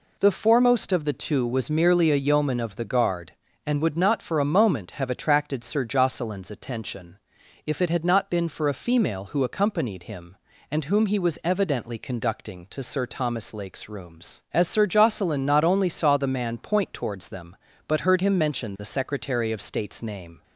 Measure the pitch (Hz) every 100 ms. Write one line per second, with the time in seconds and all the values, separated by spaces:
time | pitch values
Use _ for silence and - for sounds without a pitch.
0 | _ _ 202 - 220 233 247 240 - 180
1 | 147 135 - 143 120 131 123 156 175 175
2 | 160 143 139 147 143 123 117 - 107 123
3 | 110 90 85 _ _ _ - 147 160 151
4 | 190 220 - 156 143 175 220 127 90 -
5 | 127 127 - 147 - 131 - 147 120 135
6 | 131 - 117 98 92 104 - 117 110 98
7 | 87 98 _ _ _ _ - 151 175 170
8 | 170 190 - 175 170 - 147 139 - 247
9 | 151 95 98 147 127 - 208 185 123 92
10 | - 95 87 - _ _ _ 156 143 208
11 | 214 202 175 - 165 185 180 127 110 117
12 | - 123 117 107 - 90 90 - 127 135
13 | 123 - 123 117 - 107 98 - - 104
14 | 87 82 - - _ - 175 214 208 208
15 | 220 - 185 143 135 147 165 196 190 -
16 | 151 143 135 131 117 117 - 208 185 -
17 | 113 98 - 95 87 - _ _ - 151
18 | 185 185 196 190 151 147 110 98 101 135
19 | 127 139 - 123 113 107 - 120 104 -
20 | 113 101 87 80 _